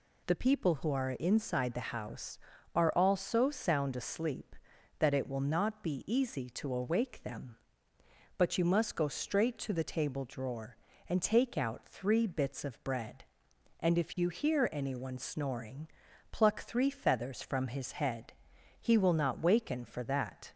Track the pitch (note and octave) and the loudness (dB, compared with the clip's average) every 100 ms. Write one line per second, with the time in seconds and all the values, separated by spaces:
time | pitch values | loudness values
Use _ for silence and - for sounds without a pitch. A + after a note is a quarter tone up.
0 | _ _ - F3 B3+ C4+ F#3 D#3 D#3+ C#3 | _ _ -2 2 2 4 2 2 0 0
1 | C3 C3 E3+ A3 - D3+ B2+ B2 A2+ A#2 | -2 -2 2 2 2 -2 -2 -4 -6 -6
2 | G#2+ B2 - - - - - - E3 - | -6 -10 -12 -14 -20 -20 -4 2 2 4
3 | F#3+ G3 - A#3 C4+ D4 - C#3+ C#3 B2+ | 4 4 0 2 2 2 0 2 0 -2
4 | - - D#3+ B2+ - - - - _ _ | -6 -4 -2 -2 -10 -18 -18 -20 _ _
5 | D3+ C#3 - C3+ C#3 D#3+ G#3 G#3+ E3 C#3 | 2 2 0 -2 0 2 0 -2 -4 -4
6 | - B3 B3+ - B2+ - C#3+ B2 B2+ F3 | -2 0 0 -4 -6 -6 -4 -2 0 0
7 | C4 - - A#2 B2+ A2 _ _ _ _ | -2 -6 -10 -8 -12 -16 _ _ _ _
8 | - - - - F3 - F3 G3 A3+ - | -20 -20 -20 -2 0 2 2 2 0 0
9 | D3+ - - G3+ A#3+ A#3+ - E3 D#3 E3 | -2 -2 -2 2 2 -2 -4 -2 -2 -2
10 | D3 C3 C3 - C3 A#2 A2 - _ - | -2 -2 -6 -6 -4 -4 -8 -14 _ -20
11 | - F3+ - A3+ B3+ - A#2+ A2+ - - | -4 -2 2 2 2 -2 -2 -4 -14 -6
12 | F#3+ A3+ A3 D#3+ C#3 - C#3+ - - C3 | 2 2 2 0 -2 -2 -8 -6 -4 -4
13 | A2+ - - _ _ _ _ - E3 E3+ | -4 -12 -20 _ _ _ _ -2 2 2
14 | D#3+ - F3 - D4 D#4 B3 D3 C#3 B2+ | 0 0 -2 0 0 2 2 0 -2 -4
15 | C3 B2+ - - C#3 B2 A2 C3 D#3 - | -6 -8 -6 -4 -2 -2 -6 -10 -12 -16
16 | - - - - G#3+ G#3 - A#3 C4+ - | -20 -20 -14 4 4 4 -4 0 0 2
17 | D#3 B2 B2 C3 - C3+ C3 C3+ B2+ - | 0 0 -2 -8 -4 -2 -2 -4 -8 -4
18 | C#3+ A#2 - - - - - - - A3+ | -2 -4 -12 -20 -20 -20 -20 -8 2 4
19 | F#3 D#3+ C#3+ - D#3+ A3+ - B2 A#2+ - | 6 4 2 2 4 4 2 -6 -4 -6
20 | A#2+ C#3 G#2+ - - | -2 -2 -2 -8 -18